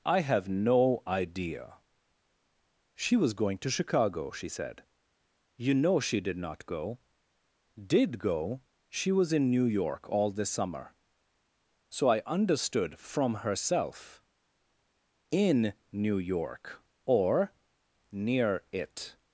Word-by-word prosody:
"I 190 - +4
have 120 - 0
no 125 +6 +4
idea! 90 -2 -4 1.2
She 245 - +2
was 150 - +3
going 100 -1 -1
to 135 - -3
Chicago, 125 - 0
she - - -8
said" - - -8 0.7
"You 135 +4 +1
know 165 +8 +4
she 110 - 0
did 90 -1 -4
not 85 -4 -9
go?" - - -6 0.8
"Did 100 -3 +2
go? 125 +10 -2 0.3
She 190 - -1
was 185 -4 +3
in 140 -5 +4
New 125 0 +4
York 105 -4 -1
all 105 0 +2
this 100 -1 -2
summer?" 85 -10 -4 0.9
"So - - +1
I 110 - +5
understood 170 - 0
from 130 -6 -1
herself 100 -1 -2 1.1
In 155 - +3 0.2
New 105 0 0
York 90 -2 -5 0.2
or - - +3 0.6
near 105 -1 0
it." - - -7
110 Hz, 120 wpm, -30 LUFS, 95-135 Hz, 1.2 s, I